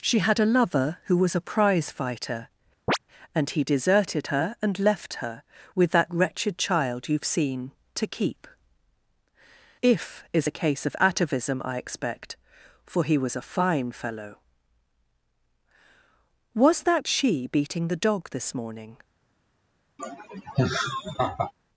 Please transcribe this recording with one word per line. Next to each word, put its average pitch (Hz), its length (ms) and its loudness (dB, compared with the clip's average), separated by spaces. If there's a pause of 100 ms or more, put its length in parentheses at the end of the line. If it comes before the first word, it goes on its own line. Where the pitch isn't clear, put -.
She - 180 0
had 208 200 2
a 214 60 4
lover 180 600 2
who 185 100 2
was 180 200 2
a 175 120 -2
prize 196 440 2
fighter, 123 580 -6 (840)
and 147 160 0
he 147 140 -2
deserted 160 640 2
her 156 380 -2
and 196 160 -2
left 202 360 0
her 113 280 -8 (320)
with 175 160 4
that 170 180 4
wretched 175 480 -2
child 135 520 0
you've 151 160 0
seen, 135 480 -2 (220)
to 208 120 -2
keep.... - 400 -4 (1300)
If - 500 2
is 160 160 2
a 151 60 0
case - 340 -2
of 143 140 -2
atavism, 139 640 0
I 127 140 -4
expect, - 580 -8 (500)
for - 200 0
he 151 120 2
was 131 200 0
a 123 40 -4
fine 151 520 0
fellow." 107 460 -10 (2250)
"Was 285 300 6
that 339 240 2
she 151 400 2
beating 160 400 0
the 165 160 -2
dog 214 280 0
this - 220 -6
morning? 113 460 -10 (2750)